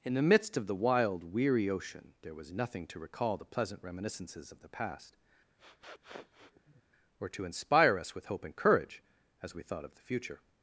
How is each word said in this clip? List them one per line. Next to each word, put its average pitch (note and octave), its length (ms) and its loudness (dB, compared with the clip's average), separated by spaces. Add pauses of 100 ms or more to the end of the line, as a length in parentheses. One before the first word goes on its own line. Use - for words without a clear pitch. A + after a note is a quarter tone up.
In B2+ 120 0
the C3 80 4
midst G#3+ 340 6
of A2+ 80 -2
the G2 100 0
wild, G#2 480 4
weary A2 460 2
ocean D#2 540 -6
there D#2+ 100 -10
was D#2 180 -12
nothing F#2+ 360 -4
to - 100 -14
recall F#2+ 400 -4
the - 80 -12
pleasant G2+ 380 -4
reminiscences F2+ 680 -8
of D#2+ 100 -18
the - 100 -20
past, - 480 -10 (2000)
or G2+ 120 -4
to G2 140 -6
inspire B2 520 6
us E2 160 -8
with - 140 -12
hope G2 180 -6
and D2+ 100 -10
courage B2 480 2 (380)
as F#2 140 -10
we E2+ 80 -10
thought E2 220 -6
of C#2+ 100 -14
the - 60 -20
future. - 400 -6 (220)